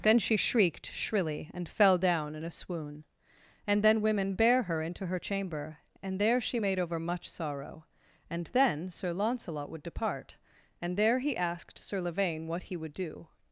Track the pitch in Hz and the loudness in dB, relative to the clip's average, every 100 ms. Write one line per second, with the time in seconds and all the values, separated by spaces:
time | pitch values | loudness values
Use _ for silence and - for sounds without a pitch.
0 | 214 226 - 214 - 240 180 - - - | 6 4 4 2 2 4 4 2 -12 -6
1 | - 214 160 151 151 175 175 - 202 180 | 0 0 0 -2 -6 -6 -8 6 6 8
2 | 180 170 151 151 165 - - 170 147 147 | 4 2 0 -6 -6 -6 -6 -6 -6 -10
3 | - _ _ _ - _ - 208 214 220 | -16 _ _ _ -20 _ 0 4 4 4
4 | 214 214 196 190 226 254 180 160 160 175 | 2 2 0 4 4 4 2 -2 -2 -4
5 | 180 180 - 196 196 156 151 151 _ _ | -4 -4 -2 -4 -2 -4 -6 -12 _ _
6 | 190 190 214 247 - 240 202 185 170 165 | -6 0 2 2 0 -2 0 0 0 -2
7 | 165 175 - - 156 143 143 160 - _ | -2 -4 -6 -6 -4 -4 -8 -12 -18 _
8 | _ _ _ 170 165 247 262 147 180 - | _ _ _ -6 0 2 4 2 -4 -4
9 | 180 170 214 247 - 151 147 160 170 - | -4 0 0 -2 -4 -6 -6 -8 -8 -4
10 | 220 139 - - _ _ _ _ 175 180 | -4 -4 -10 -20 _ _ _ _ -4 2
11 | 214 254 277 - 175 170 - - - 196 | 2 2 0 -2 -2 -4 -10 -10 -4 -2
12 | 175 170 185 160 160 170 - 175 156 151 | -2 0 0 -2 -4 -6 -4 -6 -6 -4
13 | 170 - 170 _ _ | -6 -6 -16 _ _